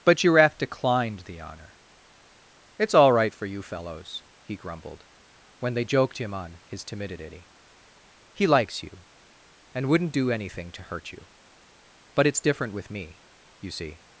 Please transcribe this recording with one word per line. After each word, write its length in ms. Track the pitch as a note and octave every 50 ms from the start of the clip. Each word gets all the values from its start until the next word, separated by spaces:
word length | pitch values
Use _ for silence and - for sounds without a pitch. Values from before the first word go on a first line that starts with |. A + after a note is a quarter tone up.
| _
But 140 | F3 E3+
Giraffe 400 | - - F3 D#3+ D#3 D#3 D3+ -
declined 640 | - C#3 - - - - B2+ B2 B2+ A#2+ A2+ G#2+ F#2
the 180 | F2+ - F2 E2
honor. 380 | D#2 D#2 D#2 D#2+ D#2+ - - _ _ _ _ _ _ _ _ _ _ _ _ - _ - _ - _ _ _ -
"It's 140 | G#3+ G#3+ -
all 200 | E3 C#3+ C3+ A#2+
right 200 | A2+ A2 G#2+ -
for 120 | - G#2+
you 160 | G2 G2 G2+
fellows," 640 | G2 - - E2+ E2+ E2+ D#2+ D#2+ F2 - - - - - _ _
he 140 | _ - G#2+
grumbled, 500 | F#2+ - F2+ E2+ E2 - D2+ D2+ - - _ - - - _ _ - - - _ _
when 160 | B2 B2 A#2+
they 100 | A#2+ A#2+
joked 320 | G#2 - C3+ C3 B2+ -
him 160 | - A#2+ G#2 G2+
on 260 | F#2+ F2+ E2+ E2+ F2 -
his 180 | - G2 F#2+ -
timidity; 680 | - A2 G2+ G2+ F#2 F2+ E2 D#2+ D#2 E2 E2 F2+ _ _ _ _ _ - _ - - _ - _ - - _ - _ _
"he 140 | - G3+
likes 340 | E3+ D3 C3 A2 - - -
you, 240 | - D#2+ - F#2+ - _ _ _ _ _ _ _ _ _ _ _ _ _ -
and 140 | B2+ C3+
wouldn't 240 | C3 D#3 E3+ F3 E3
do 200 | C3+ C#3+ C3 B2+
anything 400 | A#2+ A2 G#2 F2+ - - F2 F2 -
to 100 | - F#2
hurt 280 | - F2 E2 - -
you; 180 | - F2 F2+ - - _ _ _ _ _ - - _ _ _ _ - - _ _ _
but 100 | - C#3+
it's 160 | D3 C#3 -
different 320 | - D3 C#3+ - C3+ A2+ G2
with 160 | G2+ F#2+ -
me, 320 | G#2 G2+ F2 D#2+ D#2+ - - _ _ _ _ - - _
you 100 | - F#2
see. 320 | - - F2 D2+ D#2 - - - - _